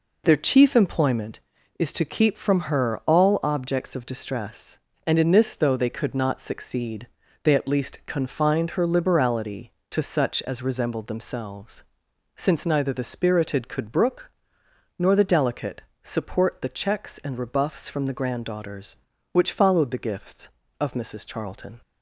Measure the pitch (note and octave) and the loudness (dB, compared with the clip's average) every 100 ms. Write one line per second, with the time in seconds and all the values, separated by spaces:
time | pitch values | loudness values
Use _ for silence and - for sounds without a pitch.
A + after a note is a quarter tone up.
0 | _ _ - D3+ - C4 C#4 B3 F#3+ - | _ _ 2 4 6 6 8 6 4 2
1 | C#3+ A#2+ G#2+ - _ _ _ _ E3 - | 0 0 -4 -12 _ _ _ _ -4 -2
2 | D3+ - A3 - - F#3 D#3+ C#3+ B2 A2+ | -4 2 2 2 0 0 2 0 0 0
3 | - E3 F#3+ G3+ D3 D3 B2+ C3+ - B2 | 2 4 6 4 0 -2 -2 -4 -4 -10
4 | A#2 B2 - B2 A2 - - - _ _ | -8 -10 -6 -6 -6 -12 -20 -20 _ _
5 | - E3 D#3+ F#3+ A3 - D3 C3 B2 - | 0 2 6 6 4 2 0 2 0 -2
6 | C3+ C3+ C3 - - B2 - B2+ A#2 A2 | -4 0 -2 -4 -8 -10 -6 -6 -4 -8
7 | A#2+ _ _ _ - C#3 - C#3+ C3+ - | -12 _ _ _ 2 2 2 -2 -2 -12
8 | - - C3 - D3+ D#3 E3 - E3+ F3 | -8 -4 -4 0 2 2 0 0 0 2
9 | F3 E3+ B2+ A#2 G#2+ G2+ G2+ _ _ - | 2 2 2 0 -4 -8 -12 _ _ -6
10 | - - C#3 - - B2 B2+ B2 A#2+ A2+ | -2 -2 0 -2 -6 -6 -4 -2 -2 -4
11 | A2 A2 - A#2+ G#2+ G2+ G2 - _ _ | -6 -8 -6 -8 -8 -12 -16 -20 _ _
12 | _ _ _ - - E3 E3+ D3+ C#3 C3 | _ _ _ -2 0 0 2 0 0 -2
13 | B2+ - F3+ F3+ D#3+ C3+ B2 - A2+ D3+ | -6 -2 2 2 2 -2 -4 -8 -4 0
14 | A#3+ - - _ _ _ _ _ _ - | 0 -2 -20 _ _ _ _ _ _ -2
15 | F3+ G3 G3+ E3 B2+ - G#2 - _ _ | 2 4 4 4 2 -2 -8 -10 _ _
16 | - - - - F#3 - E3+ - - G#3 | -6 -6 -2 0 0 0 -8 -4 -2 -4
17 | - - C#3+ B2 A#2+ C#3 D3 - - C#3+ | -6 -10 -8 -6 -2 0 -2 -4 -8 -4
18 | C3+ B2+ C3 A#2+ A#2 G#2+ G2+ G2+ G2 - | -4 -4 -4 -4 -6 -10 -10 -12 -14 -18
19 | _ _ _ F3+ F3 - G3 F#3 C3 B2 | _ _ _ 0 0 2 2 4 0 -2
20 | A#2 G2 - - - _ _ _ C#3+ B2 | -4 -6 -10 -20 -20 _ _ _ -6 -4
21 | A2+ G#2+ - A#2 G#2 F#2+ G2+ A#2 _ _ | -8 -10 -10 -8 -8 -10 -16 -16 _ _